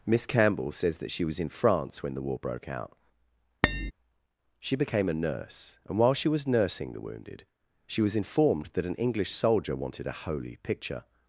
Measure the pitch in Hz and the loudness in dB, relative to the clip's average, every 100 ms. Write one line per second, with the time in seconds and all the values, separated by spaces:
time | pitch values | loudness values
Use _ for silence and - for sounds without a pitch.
0 | - 117 - 123 107 78 67 - 87 80 | 2 0 4 4 4 4 -4 0 0 0
1 | 58 - 82 76 78 - 117 87 69 - | -6 -2 -2 0 -4 2 4 4 0 -6
2 | 73 67 67 65 67 62 - 64 50 _ | -6 -4 -4 -4 -4 -6 -6 -8 -8 _
3 | _ _ _ _ _ _ - - - _ | _ _ _ _ _ _ 2 2 -6 _
4 | _ _ _ _ _ _ - 131 143 107 | _ _ _ _ _ _ -4 -2 2 2
5 | 95 80 80 60 - - - - - 98 | 2 2 0 -2 -8 -10 -10 -14 -4 4
6 | 120 135 160 151 139 120 95 - 65 55 | 4 4 0 0 2 2 2 0 -4 -8
7 | 53 55 50 - _ _ _ _ _ - | -10 -10 -14 -18 _ _ _ _ _ 2
8 | 104 107 98 - 151 82 76 - 85 - | 2 2 0 4 4 2 -2 -4 -4 -2
9 | 123 107 90 - 113 110 76 65 65 - | -2 0 -2 2 4 4 2 -4 -6 -6
10 | 65 - - 76 60 62 - - - 64 | -8 -8 -6 -6 -6 -10 -6 -6 -6 -10
11 | _ _ | _ _